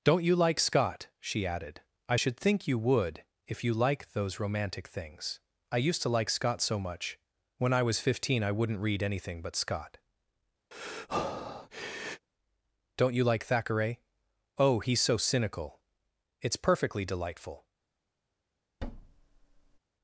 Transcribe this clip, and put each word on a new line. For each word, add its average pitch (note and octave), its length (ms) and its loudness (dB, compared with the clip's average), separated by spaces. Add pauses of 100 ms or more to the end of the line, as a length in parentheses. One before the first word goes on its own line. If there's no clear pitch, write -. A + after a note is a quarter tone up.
Don't E3+ 200 6
you E3+ 120 6
like E3 240 4
Scott!" - 600 2
she - 260 -2
added. E2+ 360 -6 (260)
"I B2 80 2
should B2 240 2
think G3+ 300 0
you C3 100 2
would A2 460 2 (240)
if - 160 -8
you A#2+ 100 2
like B2+ 380 0
those G2+ 280 -4
romantic G2+ 480 -2
things. D#2+ 520 -10 (320)
I B2 60 0
used D3 260 0
to B2+ 60 0
like A2+ 200 2
Scott A#2+ 320 -2
so A2 180 0
much. F2 380 -6 (400)
When B2+ 160 2
I B2+ 80 4
was A#2 180 2
fifteen B2 440 2
I G2+ 80 2
wouldn't G#2+ 360 0
read G2+ 140 0
anything F#2+ 400 -2
but E2+ 140 -8
Scott. - 420 -4 (3000)
Don't B2+ 180 2
you B2 80 4
like A#2 220 4
Thackeray? A2+ 580 0 (560)
Oh, C3+ 220 4
he's B2 200 0
so A#2 180 2
cynical! G2+ 640 -2 (600)
It's B2 140 -2
perfectly B2+ 480 0
delightful." F2 640 -6 (2250)